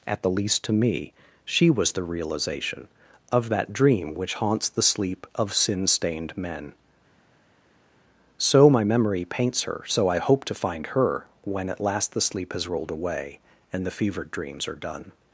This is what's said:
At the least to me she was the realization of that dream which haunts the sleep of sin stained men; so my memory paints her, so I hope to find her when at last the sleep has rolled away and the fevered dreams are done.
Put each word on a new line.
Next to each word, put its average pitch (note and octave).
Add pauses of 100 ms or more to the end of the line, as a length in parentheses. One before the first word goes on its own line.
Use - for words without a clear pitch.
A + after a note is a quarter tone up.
At G#2
the F#2
least G2+
to A2+
me G#2+ (320)
she -
was G#2+
the F#2
realization D#2+ (440)
of A#2+
that G#2
dream G#2
which F2
haunts G#2+
the -
sleep F#2+
of G2
sin F#2+
stained E2
men; D#2+ (1600)
so C#3+
my B2
memory G#2
paints B2+
her, E2+
so G#2+
I F2+
hope C3+
to -
find E2+
her G2 (160)
when F#2+
at -
last G2+
the A2
sleep -
has F2
rolled E2
away D#2 (320)
and F#2
the F#2
fevered F2+
dreams C#2+
are -
done. D2+ (220)